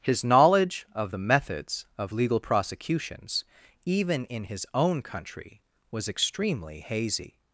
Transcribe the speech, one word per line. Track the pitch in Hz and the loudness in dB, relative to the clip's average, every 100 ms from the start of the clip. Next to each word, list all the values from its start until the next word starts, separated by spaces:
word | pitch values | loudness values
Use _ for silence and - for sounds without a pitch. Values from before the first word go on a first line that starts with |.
His | - 123 | 0 0
knowledge | 120 127 160 196 185 - - | 6 8 8 8 2 -4 -10
of | 110 104 | -6 -6
the | 95 | -4
methods | 101 139 - 76 - - - - | 2 2 2 -8 -6 -10 -10 -8
of | 101 | -6
legal | 107 120 113 | 0 2 0
prosecutions, | - 110 95 - - 160 - - 107 - - _ - _ | 2 0 0 -8 -4 -4 -4 -12 -8 -8 -8 _ -20 _
even | - 190 180 147 | -2 0 0 -2
in | 127 120 | -4 -8
his | 95 101 - | -6 -8 -4
own | 127 170 160 | 2 2 0
country, | - 87 - - - - _ _ _ | -4 -10 -10 -14 -16 -20 _ _ _
was | 110 104 | -6 -6
extremely | - - - 214 131 78 78 | -2 -2 0 -2 -2 -6 -12
hazy. | - 110 113 - - _ _ | -6 -2 -2 -4 -8 _ _